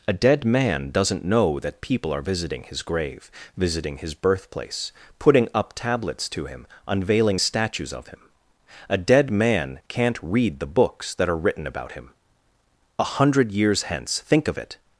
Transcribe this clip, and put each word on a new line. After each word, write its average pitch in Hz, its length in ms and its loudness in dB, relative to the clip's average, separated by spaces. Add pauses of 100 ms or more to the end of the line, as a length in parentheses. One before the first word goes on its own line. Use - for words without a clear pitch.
A 107 60 0
dead 131 340 4
man 101 460 2
doesn't 95 340 0
know 92 360 2
that 73 200 -8
people 113 320 -2
are 71 100 -4
visiting 85 400 -4
his - 200 -12
grave 80 480 -6 (260)
visiting 80 420 -2
his 80 160 -8
birthplace - 760 -2 (260)
putting 135 360 6
up 104 200 -2
tablets 117 560 -6
to 76 160 -6
him 62 200 -14 (200)
unveiling 98 540 2
statues - 560 -4
of 64 140 -12
him. - 120 -20 (720)
A 98 80 2
dead 127 320 4
man 101 580 0
can't 120 340 -2
read 90 380 0
the 78 60 -4
books - 480 0
that 87 160 0
are 85 60 0
written 80 300 -2
about 69 260 -10
him. 62 180 -14 (920)
A 110 40 2
hundred 139 500 2
years 104 300 2
hence! - 420 -6
Think 151 220 4
of - 100 -4
it! - 200 -12 (220)